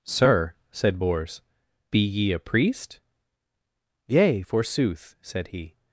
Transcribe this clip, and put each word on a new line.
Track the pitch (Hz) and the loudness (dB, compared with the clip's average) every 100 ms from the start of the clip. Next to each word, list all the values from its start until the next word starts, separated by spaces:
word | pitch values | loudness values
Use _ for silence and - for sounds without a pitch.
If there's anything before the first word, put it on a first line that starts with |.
Sir, | - - 131 101 82 _ _ | -6 2 4 4 0 _ _
said | - 104 92 | -2 -2 0
Bors, | 92 82 80 - _ _ _ _ _ | -2 -2 -6 -14 _ _ _ _ _
be | 110 | 0
ye | 101 101 101 | 0 0 -2
a | 85 | -2
priest? | - 113 180 - - - _ _ _ _ _ _ _ _ _ _ - | -2 0 0 -2 -12 -20 _ _ _ _ _ _ _ _ _ _ 0
Yea | 139 196 107 | 2 4 2
forsooth, | 87 113 117 - 120 80 - _ | -2 -2 -2 -2 -2 -2 -14 _
said | - 95 87 | -10 -8 -8
he. | 92 80 _ _ | -10 -12 _ _